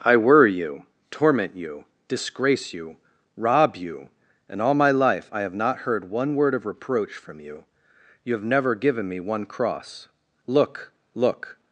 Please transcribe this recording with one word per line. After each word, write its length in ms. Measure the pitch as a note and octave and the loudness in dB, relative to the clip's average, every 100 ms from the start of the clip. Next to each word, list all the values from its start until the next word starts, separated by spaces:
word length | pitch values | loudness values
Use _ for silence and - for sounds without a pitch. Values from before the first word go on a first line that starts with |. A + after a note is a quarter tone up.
I 140 | A#2 A#2+ | 6 6
worry 340 | A2 D3+ A2+ | 8 8 8
you, 340 | F2+ D#2+ C#2 - _ _ | 4 -4 -8 -16 _ _
torment 440 | - D3+ C3 F2+ | 0 2 2 -2
you, 280 | F#2 E2 C#2+ - _ _ | -8 -12 -12 -16 _ _
disgrace 680 | B2 - - C3 C3 - | -6 -6 -2 0 0 -2
you, 240 | F2 D#2+ D#2 _ _ _ - | -12 -12 -16 _ _ _ -4
rob 400 | A2+ C3+ D3 F#2 | 0 2 2 0
you, 320 | F2 C#2+ C2 _ _ _ _ | -10 -10 -16 _ _ _ _
and 140 | G2+ | -4
all 120 | A#2 | 0
my 180 | C#3+ C#3+ | 2 2
life 380 | C3+ C3 F2+ - | 4 2 0 -4
I 80 | G#2+ | -8
have 160 | G2 G2 | -6 -2
not 220 | A2+ C3 | -2 -2
heard 300 | - G#2+ F2+ | -4 -4 -4
one 280 | A2 C#3 C#3+ | -4 -2 0
word 180 | C#3+ | 0
of 120 | B2+ G#2 | 0 -6
reproach 480 | F2+ - B2 G2 | -10 -4 -2 -2
from 260 | - - D2+ | -8 -16 -18
you, 240 | D2 D2+ _ _ _ _ _ _ | -16 -16 _ _ _ _ _ _
you 120 | A#2+ | -4
have 100 | A2+ | -4
never 320 | A2 C3+ C3 A2 | 2 2 2 2
given 320 | C3+ A#2 F#2+ | 0 0 -4
me 100 | F2+ | -6
one 260 | F#2 G#2+ | -4 -6
cross 640 | G2+ - A2+ D2 - - - _ _ _ - | -6 -4 -4 -4 -10 -20 -20 _ _ _ 0
look 460 | C3+ B2+ - - _ _ A2+ | 2 2 -4 -18 _ _ 0
look. 420 | A#2+ - - - _ | 0 0 -12 -18 _